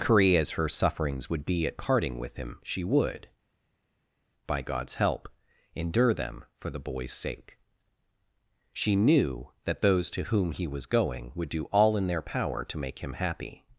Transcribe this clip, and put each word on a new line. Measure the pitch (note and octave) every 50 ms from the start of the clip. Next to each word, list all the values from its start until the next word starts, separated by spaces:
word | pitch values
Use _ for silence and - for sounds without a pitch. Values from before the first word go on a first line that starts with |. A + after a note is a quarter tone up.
Curry | - - A2+ G#2 G2 F#2+ F2+
as | E2 D2+ -
her | - - D#2+
sufferings | D2+ - - F#2 E2 - - D#2 C#2+ C2+ C2 B1+ -
would | - D#2 D2
be | - F2+ E2+ D#2+
at | C#2 -
parting | - - - C3 A#2+ E2+ C#2 B1
with | A#1+ A#1+ B1 -
him | - B1+ A#1+ - - _
she | - - F#2+ F2
would, | F#2 B2+ C#3+ F#2+ C2 - - - - _ _ _ _ _ _ _ _ _ _ _ _ _ _ _ _ _ _ _ _ _ _ _
by | - D2 C#2+ C2
God's | - C2+ B1+ C2 - -
help, | - G#2+ F#2 C2 - _ - _ _ _ _ _ _ _ _ _
endure | - E2 E2+ E2+ A2+ B2+ B2 G#2
them | - A#1+ A1+ A1 A1 - _ _
for | _ - E2
the | C#2 D2
boy's | C#2 C2+ C2 C2 B1+ B1+ -
sake. | - - D2 A#1 - - - - _ _ _ _ _ _ _ _ _ _ _ _ _ _ _ _ _ _ _ _ _ _ _ _
She | - - A2 G2+
knew | G2 G#2 C3 E3 C#3+ F2+ C#2 B1+ A#1+ B1 - _ _ _
that | - E2+ -
those | - G2+ F#2+ F2+ F2 -
to | - F#2+
whom | - - A2+ G#2 F#2 E2+
he | D2 - F2+ D2
was | C#2 C#2 C2
going | - - A#2 G2 D2 B1 B1 A#1 A#1+ -
would | E2+ E2+ D2
do | - D#2 D2
all | - - G2+ G#2+ A2 G#2+
in | G#2 G2
their | F2+ F2+ E2
power | - - - C3+ A2 D2+ B1 A1+
to | A#1 - -
make | D#2 C#2 C2 - -
him | - C#2 C2
happy. | - F#2 F2 E2+ - C2+ A1 - - _ _ -